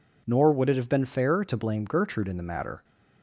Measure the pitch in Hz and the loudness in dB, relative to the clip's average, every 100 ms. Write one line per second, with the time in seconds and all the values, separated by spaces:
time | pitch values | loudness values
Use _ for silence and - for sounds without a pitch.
0 | _ _ - 123 151 139 131 131 120 139 | _ _ 0 4 4 4 2 0 2 0
1 | 131 - 131 180 202 110 110 110 104 160 | 0 0 0 0 -2 -2 -2 -2 0 -2
2 | 208 - 95 90 87 80 - - _ _ | 0 -2 -4 -4 -6 -6 -6 -10 _ _
3 | _ _ | _ _